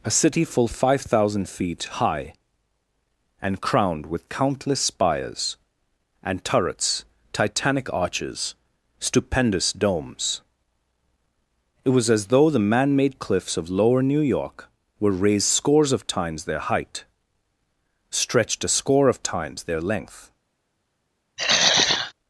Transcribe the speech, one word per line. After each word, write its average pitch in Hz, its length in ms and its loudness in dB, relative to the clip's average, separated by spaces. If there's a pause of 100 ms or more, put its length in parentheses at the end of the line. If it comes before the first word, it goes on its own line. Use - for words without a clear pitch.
A - 60 -4
city 165 340 2
full 123 240 0
five 131 340 2
thousand 104 460 0
feet 87 360 -6
high 78 500 -4 (1040)
and 98 220 -4
crowned 87 460 0
with 82 220 -8
countless 135 500 -2
spires - 800 -2 (680)
and 95 200 -6
turrets, - 640 -2 (280)
titanic 127 600 -2
arches, - 640 -4 (440)
stupendous 123 720 0
domes! 90 680 -4 (1400)
It 135 40 4
was 123 200 4
as 107 180 2
though 135 220 6
the 117 180 2
man 131 280 2
made 139 240 0
cliffs - 380 -2
of 82 120 -6
lower 113 320 4
New 139 200 0
York 87 480 -2 (300)
were 98 240 2
raised 104 240 2
scores 147 440 2
of 123 160 -2
times 82 380 -6
their 78 140 -4
height, - 460 -4 (1040)
stretched - 540 -2
a - 40 -4
score 139 400 2
of 113 140 0
times 76 420 -8
their 82 180 -4
length. 90 500 -6 (2000)